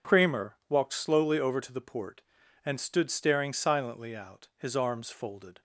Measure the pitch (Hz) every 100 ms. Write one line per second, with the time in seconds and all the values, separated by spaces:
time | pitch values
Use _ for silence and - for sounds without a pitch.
0 | - 190 180 123 101 _ _ 143 135 -
1 | - 156 156 151 131 131 127 127 - 120
2 | 95 - _ _ _ _ 147 131 - 180
3 | 160 - 156 143 143 131 160 147 123 -
4 | 117 110 95 95 - _ 135 131 127 117
5 | 117 - 113 101 95 90